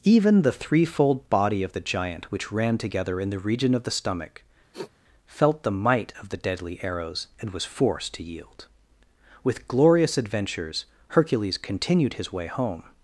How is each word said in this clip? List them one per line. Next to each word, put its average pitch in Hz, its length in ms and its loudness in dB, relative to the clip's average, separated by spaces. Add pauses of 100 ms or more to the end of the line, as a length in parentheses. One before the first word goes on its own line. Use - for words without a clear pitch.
Even 208 380 8
the 135 100 4
threefold 147 760 2
body 104 320 2
of 95 120 -4
the 92 100 -8
giant 90 500 -6
which 104 220 -6
ran 113 240 0
together 95 420 -4
in 98 100 -2
the 101 100 -6
region 120 340 0
of 120 100 -2
the - 80 -4
stomach, - 520 -6 (840)
felt 151 380 0
the 113 60 0
might 104 480 0
of 98 120 -18
the 95 80 -8
deadly 87 440 -6
arrows 87 440 -6 (140)
and 110 100 -8
was 90 160 -8
forced - 480 -2
to 80 100 -14
yield. - 420 -14 (760)
With - 240 -2
glorious 160 480 4
adventures 101 680 -4 (220)
Hercules 110 500 0
continued 131 560 0
his - 180 -10
way 87 140 -6
home 92 380 -6 (200)